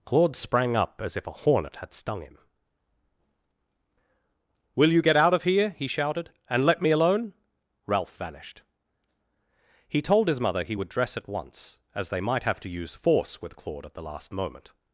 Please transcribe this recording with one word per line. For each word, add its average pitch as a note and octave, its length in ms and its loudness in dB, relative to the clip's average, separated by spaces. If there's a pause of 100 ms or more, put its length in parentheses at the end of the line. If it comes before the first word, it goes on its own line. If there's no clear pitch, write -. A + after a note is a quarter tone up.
Claude D3+ 300 2
sprang A#2+ 400 0
up - 260 -2
as F#2 140 -6
if - 120 -6
a F2 40 -10
hornet G2+ 460 0
had - 160 -12
stung G#2 280 -8
him. C#2 160 -18 (2500)
"Will D3+ 160 6
you E3 100 6
get D#3 160 4
out E3 160 6
of F3 100 0
here," G3 280 2
he C3+ 160 -6
shouted, D3+ 440 -4 (180)
"and B2+ 160 2
let E3 160 4
me D#3+ 100 2
alone?" F#3 420 2 (520)
Ralph G2+ 300 -2
vanished. D#2 480 -12 (1200)
He D3 140 -2
told G#3 260 2
his D3 120 0
mother F#2 240 0
he G#2+ 120 -4
would G2 140 -4
dress - 300 -4
at - 100 -10
once, E2+ 520 -10 (160)
as G2+ 140 -6
they F#2 120 -4
might A#2+ 220 -2
have A2 160 -2
to G2 100 -10
use F2 240 -8
force - 480 0
with E2+ 140 -12
Claude D2 300 -12
at - 100 -20
the E2 80 -12
last D2+ 280 -12
moment. F2 400 -8 (220)